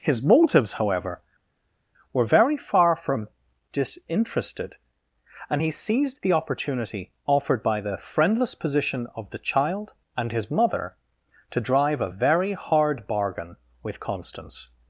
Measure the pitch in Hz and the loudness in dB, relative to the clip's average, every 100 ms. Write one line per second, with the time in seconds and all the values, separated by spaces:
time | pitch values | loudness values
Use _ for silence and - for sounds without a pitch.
0 | - 120 135 269 330 156 110 - 107 92 | 0 0 6 6 8 4 2 -2 -2 -2
1 | 90 87 _ _ _ _ _ _ _ _ | -4 -12 _ _ _ _ _ _ _ _
2 | _ 131 110 160 254 302 - 190 170 160 | _ -2 4 4 4 0 0 2 4 2
3 | - 131 104 _ _ _ _ 143 135 - | -2 -4 -6 _ _ _ _ -4 -2 -4
4 | - 170 233 - - - 92 - _ _ | -4 -2 0 -2 -4 -6 -10 -12 _ _
5 | _ _ _ - - 143 160 - - 233 | _ _ _ -20 -4 -2 -2 -2 0 0
6 | 285 - 196 165 - - - 131 113 101 | 0 -2 0 0 0 -6 -2 -4 -4 -6
7 | 90 _ - 143 - 123 113 107 101 95 | -10 _ 0 0 2 0 2 0 -2 -6
8 | - - 165 226 247 - 151 143 - 131 | -4 0 2 2 0 -2 -2 0 0 -4
9 | 120 - 104 - - 139 147 196 208 _ | -6 -8 -10 -8 -2 0 0 -4 -8 _
10 | _ - 117 117 113 160 240 92 87 _ | _ -6 -2 -2 -2 0 0 0 -6 _
11 | _ _ _ _ _ 135 113 131 143 147 | _ _ _ _ _ -4 2 2 2 0
12 | 98 95 127 170 196 196 - 156 151 135 | -4 0 2 2 0 -6 0 2 2 -2
13 | 107 104 101 90 85 87 _ _ 110 - | -4 -2 -2 -4 -12 -14 _ _ -10 -8
14 | - 95 - - - - - _ | -6 -4 -6 -8 -10 -10 -12 _